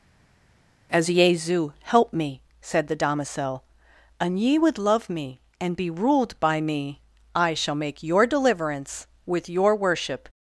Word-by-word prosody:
As 170 -1 +4
Jesu 175 -2 +3
help 235 -1 +4
me, 145 -5 -4 0.2
said 160 -3 -1
the 160 - -2
damosel, 145 -3 -3 0.6
an 175 +2 -1
ye 260 +9 +3
would 320 -4 +3
love 210 +2 +1
me 140 -7 -8 0.2
and 175 -1 -3
be 185 -2 -3
ruled 240 - +1
by 155 -1 +2
me, 145 -2 -4 0.3
I 170 -2 +2
shall 150 -1 -1
make 150 -1 -6
your 190 +8 +4
deliverance 165 - -1 0.2
with 175 -1 -3
your 195 +4 +3
worship. 175 -9 -2
170 Hz, 145 wpm, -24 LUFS, 150-200 Hz, 0.6 s, As